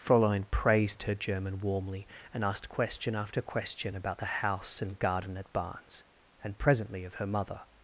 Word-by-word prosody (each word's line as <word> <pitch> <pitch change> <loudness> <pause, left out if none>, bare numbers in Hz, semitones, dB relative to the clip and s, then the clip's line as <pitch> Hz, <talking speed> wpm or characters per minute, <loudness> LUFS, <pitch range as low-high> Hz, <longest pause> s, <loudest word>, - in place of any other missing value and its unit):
Fräulein 105 -5 +5
praised 105 -2 +4
her 105 - 0
German 95 -2 -3
warmly 95 -1 -3 0.3
and 115 - -2
asked 100 0 -1
question 115 - 0
after 105 0 -2
question 95 - -1
about 95 - -4
the - - -1
house - - +3
and 95 0 -5
garden 95 0 0
at 95 0 -11
Barnes - - -4 0.4
and 100 -1 -8
presently 110 -10 +3
of 90 - -12
her 100 - -3
mother. 100 -1 -3
100 Hz, 170 wpm, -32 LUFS, 95-105 Hz, 0.4 s, Fräulein